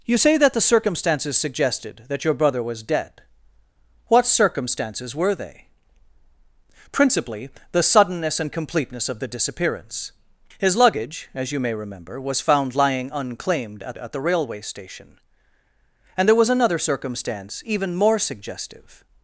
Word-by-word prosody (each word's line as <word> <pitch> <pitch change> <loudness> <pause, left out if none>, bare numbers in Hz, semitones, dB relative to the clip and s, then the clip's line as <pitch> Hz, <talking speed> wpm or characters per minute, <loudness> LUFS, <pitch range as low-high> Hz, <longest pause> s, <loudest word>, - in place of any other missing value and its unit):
"You 240 0 +1
say 305 +6 +5
that 280 -3 +5
the 230 - 0
circumstances 165 - +2
suggested 130 -5 -2
that 140 -1 -5
your 155 -1 +2
brother 145 -5 +1
was 115 -1 -7
dead. 110 - -4 0.8
What 240 +1 +5
circumstances 125 - +1
were 185 +6 +1
they?" - - -14 1.2
"Principally 130 - +1 0.2
the 175 - +3
suddenness 175 -6 +4
and 155 -2 -3
completeness 145 -7 -3
of 120 -5 -8
the - - -5
disappearance. 120 -4 -3 0.5
His 190 0 +2
luggage, 165 - +2
as 130 +1 -5
you 145 - -3
may 120 -3 -2
remember, 100 0 -11
was 135 0 -2
found 140 -4 +2
lying 135 -2 +1
unclaimed 125 - -4
at 120 +4 -10
at 120 +2 -12
the 140 - -5
railway 155 -10 -1
station; 100 -3 -12 1.0
and 190 +3 +2
there 220 - +8
was 230 +1 +4
another 235 -9 +2
circumstance 120 -9 -4
even 195 -5 -3
more 215 +3 +4
suggestive. 135 - -7
145 Hz, 145 wpm, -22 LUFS, 125-190 Hz, 1.2 s, there